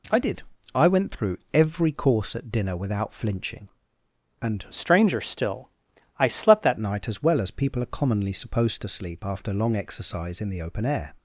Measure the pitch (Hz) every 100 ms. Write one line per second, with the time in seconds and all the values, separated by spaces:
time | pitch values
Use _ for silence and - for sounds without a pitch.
0 | - 247 240 87 - - - 127 170 185
1 | 196 - 104 87 _ 151 160 160 165 147
2 | 139 113 104 117 117 113 98 87 98 101
3 | 104 - 107 95 - - 101 _ _ _
4 | _ _ _ _ 113 104 - - - 180
5 | 220 120 - - 107 107 - _ _ _
6 | _ - 139 - - 214 139 113 107 101
7 | - 104 156 151 95 - 135 123 123 -
8 | 139 104 98 98 - - 117 - 101 -
9 | 90 85 98 95 - 98 113 107 - -
10 | - 87 87 87 104 90 82 - 120 139
11 | 73 -